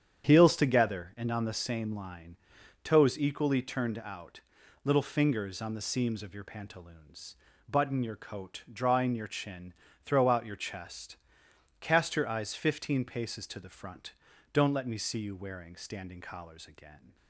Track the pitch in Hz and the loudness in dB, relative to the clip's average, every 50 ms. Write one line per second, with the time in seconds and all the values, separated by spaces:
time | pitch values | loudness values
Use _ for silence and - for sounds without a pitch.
0 | _ _ _ _ - - 147 160 175 160 - - 151 131 120 123 113 101 104 90 | _ _ _ _ 6 8 10 10 10 10 8 4 2 4 6 4 4 4 0 -6
1 | 85 87 - 117 117 117 117 117 113 110 110 - - - 120 113 113 107 107 104 | -8 -10 -8 -6 -4 -2 0 0 -2 -2 -4 -4 -4 -4 -4 -4 -4 -4 -6 -6
2 | 98 92 90 85 82 85 85 _ _ _ - - - - _ _ _ - 156 156 | -8 -10 -12 -14 -14 -18 -20 _ _ _ -20 -20 -20 -20 _ _ _ 4 6 8
3 | 147 127 - - 147 147 143 - 151 143 139 127 123 - - 131 123 117 107 110 | 8 6 4 0 -2 -2 0 0 0 2 2 0 -2 -2 -4 -2 -2 -2 -4 -6
4 | 110 104 98 90 85 - - - _ _ _ _ - - _ _ _ 139 143 143 | -8 -10 -12 -12 -14 -16 -20 -20 _ _ _ _ -20 -20 _ _ _ 2 2 2
5 | - - - 151 147 151 123 110 101 98 92 - 113 110 110 110 - - - 131 | 2 0 0 2 2 4 2 0 -2 -4 -6 -8 -6 -6 -6 -6 -6 -4 -2 -2
6 | 123 117 113 101 107 92 85 104 98 - - 110 101 98 - 92 85 87 85 80 | 0 0 -2 -4 -8 -10 -12 -14 -14 -12 -12 -14 -14 -12 -14 -16 -16 -18 -20 -20
7 | 78 73 - - - - - _ _ _ _ _ _ - - 143 143 139 135 131 | -20 -20 -20 -20 -20 -20 -20 _ _ _ _ _ _ 0 2 2 2 2 0 -2
8 | 120 113 107 - - - 107 101 95 90 - - - - 113 98 127 123 127 127 | -2 -2 -4 -10 -10 -10 -10 -10 -10 -10 -14 -18 -18 -16 -8 0 2 4 4 4
9 | 127 127 123 113 107 104 - - - 107 92 90 90 90 - _ _ _ _ _ | 4 0 0 -2 -4 -8 -10 -10 -10 -10 -12 -12 -14 -16 -18 _ _ _ _ _
10 | _ - 147 139 127 127 123 117 113 110 104 - - - - 92 87 - - - | _ 2 4 4 6 6 4 2 0 -6 -10 -8 -8 -8 -8 -10 -12 -14 -14 -16
11 | - - - _ _ _ _ _ _ _ _ _ _ _ _ _ - - 165 165 | -16 -16 -18 _ _ _ _ _ _ _ _ _ _ _ _ _ 0 4 4 4
12 | 160 - - 156 135 110 113 113 107 - - - - 156 143 - - - 147 131 | 4 2 -2 -2 -2 -2 -4 -4 -4 -6 -10 0 0 0 0 0 -4 -2 -2 -2
13 | 120 123 - 120 117 107 - - - - - 104 90 92 - - - 95 87 - | -2 -4 -4 -6 -6 -6 -8 -12 -12 -12 -14 -14 -14 -16 -18 -14 -14 -14 -14 -14
14 | - - _ _ _ _ - _ _ _ - 147 147 143 139 135 127 127 113 104 | -18 -20 _ _ _ _ -20 _ _ _ 2 4 4 4 2 -2 -4 -4 -6 -4
15 | - - - 117 107 101 98 92 98 98 95 90 85 85 87 - - - 107 98 | -6 -4 -4 -4 -4 -6 -8 -8 -10 -10 -10 -10 -12 -14 -16 -18 -14 -12 -10 -10
16 | 92 90 90 87 85 - - 87 85 82 80 80 - - 78 - 78 73 76 - | -10 -12 -12 -14 -14 -12 -12 -12 -14 -14 -16 -18 -20 -20 -20 -20 -20 -20 -20 -20
17 | _ - _ _ _ | _ -20 _ _ _